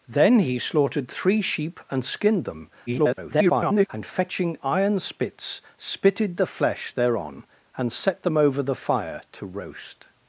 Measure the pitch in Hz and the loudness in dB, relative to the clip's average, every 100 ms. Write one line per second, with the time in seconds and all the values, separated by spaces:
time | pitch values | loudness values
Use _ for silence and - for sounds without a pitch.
0 | - 143 175 240 143 123 - 156 143 151 | -2 4 6 6 4 0 0 2 2 0
1 | 131 - 180 214 185 - 160 - - 131 | -6 -2 2 2 0 -4 -4 -8 -4 -4
2 | - - 208 214 117 80 80 _ - 123 | -4 0 2 2 -2 -10 -16 _ -6 0
3 | 147 - 92 139 190 135 170 208 196 107 | 0 0 -2 2 4 2 2 2 2 -2
4 | 104 - 185 - 170 160 135 165 202 202 | -6 -4 -4 -2 -4 -2 -2 0 2 0
5 | - - 113 - - - - _ - - | -4 -6 -6 -6 -12 -12 -16 _ -10 2
6 | 196 190 208 175 185 - 135 95 - - | 2 2 -4 0 -2 0 -2 0 -6 0
7 | 123 113 76 71 - _ _ - 120 - | 2 2 -2 -12 -18 _ _ -4 -4 0
8 | 196 180 175 156 147 135 135 123 - 127 | -2 0 0 4 4 2 -2 -4 -2 -2
9 | 85 76 - - 98 95 85 - - - | -2 -8 -14 -14 -10 -8 -10 -12 -18 -20
10 | - _ | -20 _